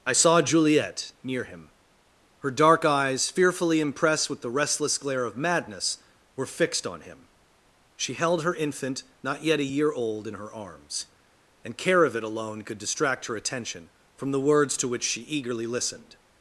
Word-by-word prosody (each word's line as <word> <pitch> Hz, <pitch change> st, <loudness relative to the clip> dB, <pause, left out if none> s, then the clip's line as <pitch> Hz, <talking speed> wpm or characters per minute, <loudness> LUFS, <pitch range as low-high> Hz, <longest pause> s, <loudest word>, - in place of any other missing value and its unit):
I 130 Hz, -, +1 dB
saw 165 Hz, +7 st, +8 dB
Juliet 155 Hz, +1 st, +3 dB
near 130 Hz, -1 st, -4 dB
him. 85 Hz, -5 st, -18 dB, 0.7 s
Her 140 Hz, -, -4 dB
dark 160 Hz, +4 st, +6 dB
eyes, 140 Hz, -4 st, +3 dB
fearfully 180 Hz, -3 st, +3 dB
impressed 155 Hz, +2 st, +1 dB
with 145 Hz, -, -8 dB
the 120 Hz, -, -6 dB
restless 150 Hz, +2 st, +1 dB
glare 135 Hz, -3 st, -3 dB
of 115 Hz, -, -7 dB
madness, 160 Hz, -, -1 dB, 0.4 s
were -, -, -5 dB
fixed -, -, -1 dB
on -, -, -10 dB
him; -, -, -21 dB, 0.7 s
she -, -, -2 dB
held 165 Hz, 0 st, 0 dB
her 180 Hz, 0 st, +1 dB
infant, 135 Hz, -3 st, -5 dB, 0.2 s
not 140 Hz, +3 st, -4 dB
yet 155 Hz, -1 st, +3 dB
a 135 Hz, -1 st, -2 dB
year 150 Hz, +2 st, +1 dB
old, 110 Hz, -5 st, -5 dB
in 110 Hz, -, -9 dB
her 105 Hz, +2 st, -14 dB
arms; 75 Hz, -10 st, -9 dB, 0.6 s
and 115 Hz, 0 st, -12 dB
care 180 Hz, -1 st, +5 dB
of 115 Hz, -, -2 dB
it 115 Hz, -, -3 dB
alone 110 Hz, 0 st, -7 dB
could 110 Hz, +1 st, -11 dB
distract 105 Hz, 0 st, -1 dB
her -, -, -5 dB
attention -, -, -6 dB, 0.3 s
from 135 Hz, +1 st, -5 dB
the 135 Hz, -, 0 dB
words 150 Hz, 0 st, +4 dB
to 140 Hz, -, 0 dB
which 120 Hz, -1 st, -4 dB
she 110 Hz, -, 0 dB
eagerly 125 Hz, -5 st, -5 dB
listened. 120 Hz, +1 st, -4 dB
135 Hz, 180 wpm, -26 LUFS, 115-155 Hz, 0.7 s, saw